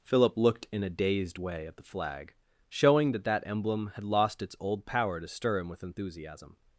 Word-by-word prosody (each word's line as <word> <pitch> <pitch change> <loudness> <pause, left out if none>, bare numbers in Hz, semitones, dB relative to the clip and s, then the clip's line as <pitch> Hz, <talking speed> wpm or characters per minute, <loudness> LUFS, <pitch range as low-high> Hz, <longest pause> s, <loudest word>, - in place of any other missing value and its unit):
Philip 125 -3 +5
looked 115 0 +3
in 105 -2 -3
a 95 - -3
dazed 95 0 -1
way 85 -3 -6
at - - -16
the - - -20
flag, - - -8 0.3
showing 145 -1 +6
that 110 -4 -5
that 110 -1 +1
emblem 105 0 -2
had 105 - -10
lost 105 +1 +2
its 95 - -8
old 100 +1 -3
power 110 -9 0
to 85 - -11
stir 110 -5 -1
him 85 - -7
with 85 +2 -13
enthusiasm. 85 -5 -11
105 Hz, 205 wpm, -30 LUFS, 90-110 Hz, 0.3 s, showing